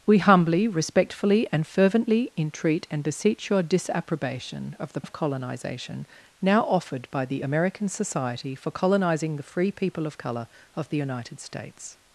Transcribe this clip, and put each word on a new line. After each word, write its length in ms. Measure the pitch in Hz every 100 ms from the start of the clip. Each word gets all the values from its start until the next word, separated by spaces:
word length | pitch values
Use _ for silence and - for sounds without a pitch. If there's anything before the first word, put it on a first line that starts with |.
"We 120 | - 208
humbly, 500 | 180 185 165 165 226
respectfully, 800 | 160 156 - 180 - 208 214 240
and 160 | 156 160
fervently 640 | - 190 226 233 220 254
entreat 520 | - 156 - 165 156 -
and 140 | 151
beseech 460 | 151 - 208 220 -
your 120 | 196
disapprobation 1120 | 160 180 - 175 - 160 131 123 - 143 135 143
of 140 | 139
the 80 | 147
of 120 | -
colonization 960 | - 151 135 127 127 139 127 - 135 143 - - _
now 220 | 190 214
offered 440 | 240 185 - 131 120
by 140 | 139
the 180 | 131 135
"American 460 | 135 151 185 - 202
Society 680 | - 202 156 127 123 135
for 160 | 131 160
Colonizing 680 | - 185 196 180 156 160 147
the 60 |
Free 280 | - - 196
People 360 | - 185 - 156
of 100 | -
Color 320 | 139 120 113 - -
of 140 | - 151
the 80 | 147
United 420 | 139 123 117 139
States." 580 | - - - - - - _